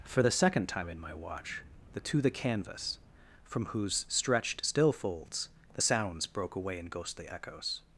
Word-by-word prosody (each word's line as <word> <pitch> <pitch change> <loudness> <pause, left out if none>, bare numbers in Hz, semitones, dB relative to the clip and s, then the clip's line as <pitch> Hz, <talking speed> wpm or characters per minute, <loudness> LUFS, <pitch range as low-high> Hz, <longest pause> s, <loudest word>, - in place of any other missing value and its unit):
For 130 - +3
the 125 -1 +6
second 185 - +5
time 90 -2 -4
in 85 -1 -10
my 80 -1 -10
watch 80 +1 -8 0.3
the - - -7
to 150 - +2
the 135 -2 +5
canvas, 115 -7 -2 0.4
from - - -4
whose 100 -5 0
stretched, - - +3
still 150 0 +6
folds, 85 -9 -4 0.3
the - - +1
sounds 90 -7 +3
broke 90 - -6
away 95 -1 -4
in 85 - -10
ghostly 85 0 -8
echoes. - - -5
95 Hz, 175 wpm, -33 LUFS, 85-125 Hz, 0.4 s, the